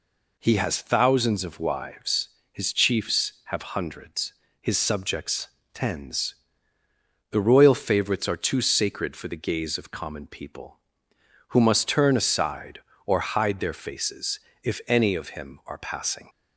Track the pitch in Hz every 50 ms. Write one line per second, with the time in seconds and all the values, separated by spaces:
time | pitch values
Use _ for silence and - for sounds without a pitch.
0 | _ _ _ _ _ _ _ _ - 123 110 98 92 85 - - - - - 110
1 | 120 131 135 127 113 120 107 95 95 87 - - 82 80 69 67 67 - - -
2 | _ - - - - _ _ _ _ _ _ - - - - - - - 127 110
3 | 101 - - - - - - _ _ - - - - - - 101 90 78 - -
4 | - - _ - - - _ _ _ _ _ _ _ - 104 - - - 110 98
5 | 95 - - 80 - - - - - - _ _ _ _ _ - 131 113 87 73
6 | 71 65 - - - - - _ _ _ _ _ _ _ _ _ _ _ _ _
7 | _ _ _ _ _ _ - 107 98 110 123 135 143 143 127 - - - 110 101
8 | 98 98 101 - - - 87 - - - - 131 117 - - - 110 101 - -
9 | 82 71 - - - 85 85 80 - - 85 80 80 78 - - 78 - - -
10 | 87 78 76 73 71 - - - 73 71 _ 65 64 67 _ _ _ _ _ _
11 | _ _ _ _ _ _ _ _ _ _ - 127 117 113 107 - - - - 151
12 | 143 139 135 117 - - - - 82 76 69 67 - 71 69 - _ _ _ _
13 | _ - 98 87 - - - 107 110 104 98 95 95 87 78 - - - 69 -
14 | - - - 69 - - - - _ _ _ _ - - 104 - - - 120 120
15 | 117 104 92 82 76 - - - 71 69 73 - _ - 76 - - - - 69
16 | - - - - - - _ _ _ _ _